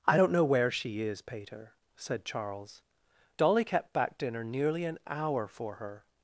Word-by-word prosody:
"I - - +8
don't 190 -1 +7
know 170 -1 +5
where 125 -4 +4
she 110 -4 -3
is, 105 -3 -4
pater," 110 -1 -13 0.2
said - - -6
Charles. 100 -1 -7 0.6
"Dolly 230 +3 +5
kept - - -2
back - - 0
dinner 115 -1 -4
nearly 150 +8 -1
an 165 -1 -5
hour 145 -6 -2
for 105 +1 -9
her." 105 -1 -12
115 Hz, 175 wpm, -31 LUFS, 105-150 Hz, 0.6 s, I